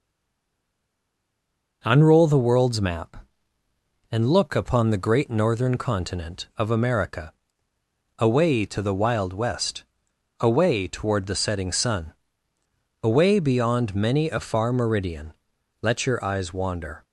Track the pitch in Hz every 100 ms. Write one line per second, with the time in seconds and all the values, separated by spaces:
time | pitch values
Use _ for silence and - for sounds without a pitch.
0 | _ _ _ _ _ _ _ _ _ _
1 | _ _ _ _ _ _ _ _ 110 131
2 | 156 160 165 147 120 123 127 113 95 85
3 | 80 - - _ _ _ _ _ _ _
4 | _ 113 117 185 - 120 101 123 113 104
5 | 107 120 - 110 110 113 127 123 - 98
6 | 87 90 80 92 - - 107 113 120 117
7 | 87 - 80 _ _ _ _ _ _ _
8 | _ - 113 127 170 120 98 - 104 95
9 | 110 117 92 92 117 - - - _ _
10 | _ _ _ _ 120 120 180 113 90 -
11 | 107 104 98 92 - 101 92 - 123 101
12 | 80 - _ _ _ _ _ _ _ _
13 | 113 123 185 208 143 123 117 120 117 95
14 | 110 143 156 113 - 113 117 123 117 107
15 | 92 78 78 - _ _ _ _ 107 123
16 | - 120 98 95 90 92 95 87 82 80
17 | _